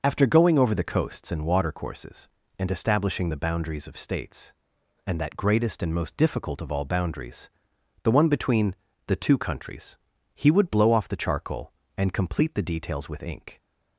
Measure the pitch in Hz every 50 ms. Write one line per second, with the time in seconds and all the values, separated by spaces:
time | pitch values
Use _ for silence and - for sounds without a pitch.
0 | - 139 - - 143 117 135 160 170 175 160 143 131 113 107 - - - - 95
1 | 76 - - - - - 90 78 76 80 87 95 87 80 - - - 58 - -
2 | - - - - - _ _ _ _ _ _ - 95 87 92 - - 110 107 104
3 | 92 98 - - 90 85 78 71 - 82 82 85 82 80 78 76 - 73 - -
4 | - - 95 78 58 - - - - - _ _ _ _ _ _ _ _ _ _
5 | _ 98 87 78 80 78 - - - 101 104 113 117 110 - - 92 82 82 85
6 | 82 - _ - 151 156 - - - - 73 - 85 69 73 71 71 69 87 90
7 | 90 85 73 73 62 60 - - - - _ _ _ _ _ _ _ _ _ _
8 | _ 113 113 143 165 156 147 135 - - 120 110 107 98 92 _ _ _ _ _
9 | _ - 98 - - - 143 - - - 73 65 - - - - - - - _
10 | _ _ _ _ _ _ _ - - 143 160 196 202 165 - 104 104 113 117 110
11 | 101 - 98 - - - 76 73 _ - 71 57 60 - _ _ _ _ _ -
12 | 98 95 - - 95 82 - - 156 160 _ - 87 80 82 80 - - 80 71
13 | - - 76 71 69 82 78 - _ - - _ _ _ _ _ _ _ _